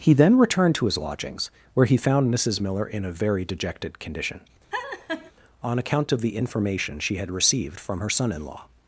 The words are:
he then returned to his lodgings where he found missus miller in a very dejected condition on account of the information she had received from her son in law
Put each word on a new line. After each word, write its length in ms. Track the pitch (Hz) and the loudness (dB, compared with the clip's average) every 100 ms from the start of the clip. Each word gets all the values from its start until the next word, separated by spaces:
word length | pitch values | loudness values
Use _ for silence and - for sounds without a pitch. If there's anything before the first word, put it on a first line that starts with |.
he 140 | - | 6
then 240 | 139 156 254 | 8 8 8
returned 340 | 240 - 180 | 4 4 2
to 100 | 156 | 2
his 120 | 110 82 | 0 -2
lodgings 540 | 76 71 - - - _ _ | -6 -8 -10 -10 -12 _ _
where 100 | - | 2
he 100 | 123 | 4
found 360 | 127 139 139 127 | 4 4 2 2
missus 280 | 123 120 101 | 2 0 -2
miller 280 | 98 95 107 | -2 -2 -4
in 180 | 107 | -4
a 60 | 92 | -6
very 340 | 87 107 98 | -2 0 0
dejected 540 | 90 92 90 - 82 - | -2 -4 -6 -6 -10 -10
condition 420 | - 78 - - - _ _ 480 554 480 - 320 - _ _ _ | -10 -6 -6 -8 -18 _ _ -10 -8 -14 -10 -10 -10 _ _ _
on 160 | 120 120 | -4 -2
account 340 | - 147 147 | 0 -2 0
of 100 | 123 | 0
the 140 | 113 104 | 0 -2
information 640 | 120 113 101 95 - - | -2 0 0 -2 -4 -6
she 200 | - 95 | -4 -4
had 120 | 92 | -4
received 500 | 92 - 139 73 - | 0 0 0 -4 -8
from 200 | - 92 | -6 -4
her 100 | 107 | -4
son 220 | - 123 | -2 -2
in 120 | 80 | -4
law 220 | 73 - - _ | -8 -14 -20 _